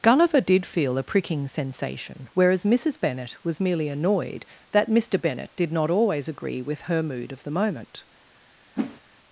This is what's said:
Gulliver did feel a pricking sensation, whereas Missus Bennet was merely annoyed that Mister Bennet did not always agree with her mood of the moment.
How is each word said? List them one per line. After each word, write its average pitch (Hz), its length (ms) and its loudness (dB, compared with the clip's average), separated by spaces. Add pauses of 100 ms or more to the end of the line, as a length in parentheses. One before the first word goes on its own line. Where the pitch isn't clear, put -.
Gulliver 277 380 6
did 185 240 2
feel 131 320 0
a 135 60 -2
pricking 151 440 -2
sensation, 135 840 -8
whereas 185 320 4
Missus 240 320 2
Bennet 127 480 -4
was 165 160 -4
merely 175 280 0
annoyed 151 580 -2 (260)
that 208 160 4
Mister 220 300 2
Bennet 131 380 -4
did 165 160 0
not 160 180 0
always 175 360 0
agree 127 360 -6
with 143 200 -6
her 165 200 0
mood 127 300 -6
of 131 100 -14
the 143 80 -10
moment. 165 540 -4 (1300)